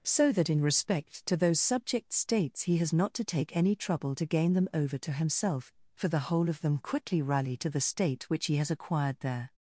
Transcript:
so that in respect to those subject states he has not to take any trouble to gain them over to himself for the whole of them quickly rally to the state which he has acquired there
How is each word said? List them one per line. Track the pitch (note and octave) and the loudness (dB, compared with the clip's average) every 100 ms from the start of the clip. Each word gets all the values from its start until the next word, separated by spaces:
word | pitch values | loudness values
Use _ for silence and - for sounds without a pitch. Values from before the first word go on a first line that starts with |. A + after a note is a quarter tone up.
so | - - D4 | -2 2 4
that | F#3+ D#3+ | 4 2
in | D3+ | 2
respect | D3 - - F3 - - - | 2 0 0 -4 -4 -12 -4
to | F3 | 2
those | F3 E3 | 2 2
subject | - B3 - A#3 _ | 2 -2 -2 -4 _
states | - - A3+ D3+ - | -6 0 0 0 -2
he | - E3+ | 0 2
has | E3 | 2
not | D#3+ F#3+ | 2 2
to | - | -2
take | A3 D#3 D#3 | -2 -2 -2
any | E3+ F#3 | 2 2
trouble | G#3 - E3 C#3 | 2 -2 -2 -2
to | C3+ | -4
gain | D#3 D#3+ E3+ | 0 2 2
them | F#3 F#3 | 2 2
over | D#3+ C#3+ C3+ | 0 -2 -2
to | - | -4
himself | C#3 D#3+ - G3+ C#3 - - - | -2 -2 0 -2 -2 -6 -20 -20
for | - F3+ | -6 -2
the | D3+ | -2
whole | C3+ E3+ E3+ | 0 0 0
of | D3+ | 0
them | D3+ D3 | 0 0
quickly | - C#4+ - E3+ | -2 -6 0 -2
rally | C3+ C#3+ C3 B2+ | 2 0 0 -4
to | D#3+ | -2
the | C#3+ | -2
state | - - F3 B2+ - | -2 0 -2 -2 -4
which | D#3 - | -4 0
he | |
has | C#3+ D3+ | 0 0
acquired | D#3+ - D#3+ C#3+ C3+ | -4 -2 0 0 -2
there | C3+ B2 B2 _ _ | -4 -4 -8 _ _